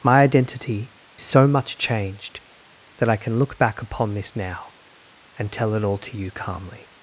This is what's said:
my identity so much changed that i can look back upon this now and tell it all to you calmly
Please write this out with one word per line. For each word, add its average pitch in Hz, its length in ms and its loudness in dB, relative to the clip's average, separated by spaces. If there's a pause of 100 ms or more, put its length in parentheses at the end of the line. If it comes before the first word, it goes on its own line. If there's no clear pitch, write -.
my 131 180 6
identity 127 720 0 (280)
so 135 240 6
much 139 320 -2
changed 101 600 -6 (580)
that 117 100 2
i 110 80 4
can 113 220 -4
look 135 200 -2
back 110 240 0
upon 110 320 -6
this 101 200 -8
now 92 400 -8 (640)
and 101 140 -6
tell 110 220 -2
it 107 100 -2
all 101 140 0
to - 180 -12
you 95 160 -8
calmly - 580 -12 (120)